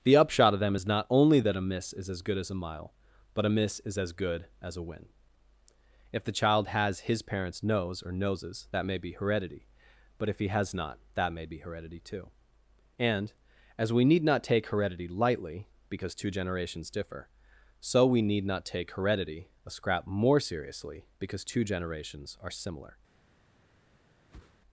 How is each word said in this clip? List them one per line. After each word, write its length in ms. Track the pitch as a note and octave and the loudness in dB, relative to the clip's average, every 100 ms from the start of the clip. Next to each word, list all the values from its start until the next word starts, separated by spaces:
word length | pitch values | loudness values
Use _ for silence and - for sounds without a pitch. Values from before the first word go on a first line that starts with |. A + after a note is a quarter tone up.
The 140 | B2+ D3 | 8 8
upshot 380 | D#3 - A2+ | 8 6 6
of 40 | G2+ | 6
them 160 | G2+ | 0
is 140 | G2 F#2 | 0 0
not 200 | G#2 - | -2 4
only 300 | C3 D3+ D3 | 6 8 8
that 180 | G#2 F#2+ | 4 0
a 40 | |
miss 340 | F#2+ F#2 - | -2 -4 -6
is 160 | - F#2+ | -8 -8
as 100 | F2+ | -6
good 160 | F2+ F#2+ | -2 -4
as 140 | F2+ | -4
a 40 | |
mile, 380 | F#2+ E2 D#2 - _ _ _ _ | -6 -6 -10 -14 _ _ _ _
but 140 | - G#2 | 0 2
a 40 | |
miss 300 | G#2+ G#2+ - | 4 2 -2
is 160 | A2 G2 | -4 -4
as 160 | F2+ | -4
good 320 | E2+ F#2 E2+ - _ | -2 -2 -2 -8 _
as 160 | F2+ E2+ | -10 -8
a 60 | |
win. 240 | E2 D#2 - _ _ _ _ _ _ _ _ _ _ | -10 -12 -18 _ _ _ _ _ _ _ _ _ _
If 100 | A2 | -6
the 140 | - G#2 | -4 2
child 320 | G#2+ G#2+ G2+ | 4 4 2
has 320 | G#2+ G#2 F2+ | 0 0 -2
his 220 | - A2+ | -2 -2
parents' 400 | - G2+ F#2 - | 0 -4 -4 -4
nose 400 | G#2 G#2+ F2+ F2+ | 0 0 0 -8
(or 100 | F2+ | -6
noses) 560 | F#2 G2 F#2 E2+ G2 - | -2 -2 -2 -6 -12 -6
that 120 | G2 | -4
may 140 | F#2 F#2+ | -2 -4
be 140 | F2+ | -6
heredity. 540 | - G2 G#2 F2+ D2 _ _ - - _ _ | -4 0 0 -2 -12 _ _ -20 -20 _ _
But 100 | G#2 | -4
if 100 | G2 | -2
he 100 | G2+ | 0
has 260 | G#2+ G2+ | 0 -2
not, 240 | F#2 D#2 A#1 _ | -4 -6 -10 _
that 180 | - F2 | -2 -2
may 140 | E2 D#2+ | -4 -10
be 120 | D#2+ | -12
heredity 420 | F2+ E2 D#2+ E2+ | -12 -12 -12 -16
too. 280 | - G2+ F2+ _ _ _ _ _ _ - | -12 -12 -12 _ _ _ _ _ _ -2
And 340 | A#2 G#2 G#2 _ _ _ _ - | 0 0 -4 _ _ _ _ -4
as 140 | A2+ | 0
we 120 | A#2 | 4
need 200 | B2+ E3+ | 6 6
not 180 | D3+ C3 | 6 2
take 240 | - A#2 - | 4 0 2
heredity 420 | G#2 G2+ F2 F2 | -2 -2 -4 -8
lightly 580 | F2+ A#2+ B2 E2+ E2+ G2+ _ _ | 0 2 0 -4 -10 -14 _ _
because 260 | G2+ F2+ | -6 -6
two 160 | - G#2 | -4 -4
generations 600 | F#2+ F#2 F#2 E2+ E2+ D#2 | -4 -4 -4 -4 -8 -8
differ 380 | G#2 G2 C#2 - _ _ - _ _ | -6 -8 -12 -16 _ _ -20 _ _
so 280 | - B2 B2+ | 0 4 6
we 160 | A#2+ | 6
need 220 | G#2+ G#2 | 4 0
not 200 | G2 F#2 | 0 -4
take 260 | - F2+ E2+ | -4 -6 -6
heredity 560 | - G2 G#2 E2 D#2+ - _ - | -2 0 0 -2 -8 -14 _ -16
a 40 | |
scrap 360 | - - F2 F#2 | -8 -2 -2 -2
more 340 | G2 A#2+ C#3+ | 0 4 4
seriously 640 | - E2 C#2 - - D#2 - _ | 2 -8 -8 -12 -12 -14 -18 _
because 240 | F#2+ G2 | -8 -8
two 220 | - A2+ | -4 -2
generations 720 | G2+ F#2 E2+ D#2+ D2+ D2 C#2+ - | 0 -2 -4 -8 -10 -14 -16 -12
are 80 | F2+ | -12
similar. 480 | - G2+ D2 - - _ _ _ _ _ _ _ _ _ _ _ _ _ - - _ _ | -8 -8 -10 -14 -20 _ _ _ _ _ _ _ _ _ _ _ _ _ -20 -20 _ _